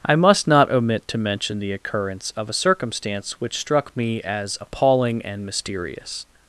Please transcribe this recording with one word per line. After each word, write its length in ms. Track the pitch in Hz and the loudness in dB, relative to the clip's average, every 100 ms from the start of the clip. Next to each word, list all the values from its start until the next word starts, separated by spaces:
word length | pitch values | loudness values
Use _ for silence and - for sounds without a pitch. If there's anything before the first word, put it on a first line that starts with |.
I 100 | - | 2
must 320 | 156 180 202 - | 6 6 4 6
not 240 | 147 139 | 6 6
omit 360 | 127 117 110 - | 4 2 -2 -2
to 80 | 113 | -2
mention 420 | 104 101 - 104 | -2 -2 -4 -4
the 120 | 101 | -4
occurrence 640 | 98 - 107 98 95 - | -6 -4 -4 -4 -6 -8
of 140 | - 110 | -8 -6
a 40 | |
circumstance 840 | - 185 185 120 - 107 101 - - | 0 2 2 -2 -6 -4 -6 -6 -6
which 180 | 127 - | -6 -6
struck 380 | - 147 - 123 | 0 0 0 -4
me 260 | 117 113 | -2 -2
as 340 | - 104 101 - | -4 -6 -6 -8
appalling 600 | - - 135 131 123 117 | -10 2 4 4 2 -2
and 220 | - 101 101 | -4 -8 -6
mysterious. 800 | - - 98 85 - - - - _ | -6 -6 -6 -6 -10 -12 -14 -14 _